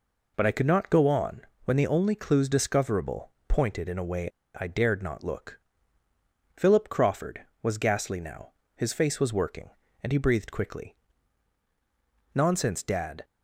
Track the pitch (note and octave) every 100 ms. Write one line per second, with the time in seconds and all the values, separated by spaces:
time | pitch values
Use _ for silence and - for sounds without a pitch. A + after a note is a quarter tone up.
0 | _ _ _ - G#2 - C3+ F#3 - E3
1 | C#3+ C#3 A1 - - _ - C3 C#3+ D#3
2 | G3 G#3 - C#3+ C3+ C#3 - C#3 C3 G2+
3 | C#2+ A1 - _ _ - A#2+ - E2+ F2+
4 | F2 F2+ F2 _ _ - F#2 G2 A#2 G2
5 | F2+ B1+ E2+ C#2 - - _ _ _ _
6 | _ _ _ _ _ - F#3 G#3 G#3+ -
7 | G#2+ - C#2+ - - _ A2+ A2 A2 G#2
8 | - F#2 D#2+ G#1 - _ _ _ A#2 -
9 | D3+ - C3 G#2 E2 - - _ _ _
10 | - C#3 C#3+ A#2 - - G2+ - - _
11 | _ _ _ _ _ _ _ _ _ _
12 | _ _ _ C3+ D#3+ F3+ B2 E2+ - F#2+
13 | D2+ D2+ - _